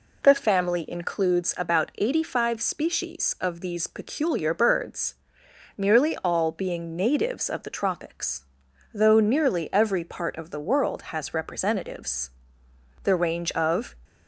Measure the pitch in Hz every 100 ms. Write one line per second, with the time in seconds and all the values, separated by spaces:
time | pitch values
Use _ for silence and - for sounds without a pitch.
0 | _ _ - 277 - 185 180 175 - 175
1 | 175 - 185 175 175 - 175 165 156 -
2 | 220 311 320 247 233 226 - - 320 -
3 | - - - - 185 170 180 175 - -
4 | - - 320 254 156 165 233 151 - -
5 | - - _ _ - - - - 196 226
6 | 302 - 180 170 160 165 185 175 170 165
7 | 208 285 - - - - - - 196 175
8 | - _ - - _ _ _ _ _ 202
9 | 214 220 208 277 294 180 165 202 220 185
10 | 165 - 170 - 160 151 151 285 180 170
11 | - 156 147 160 - 160 190 220 - -
12 | - - - - _ _ _ - _ -
13 | - 180 165 170 170 165 160 175 240 -
14 | - _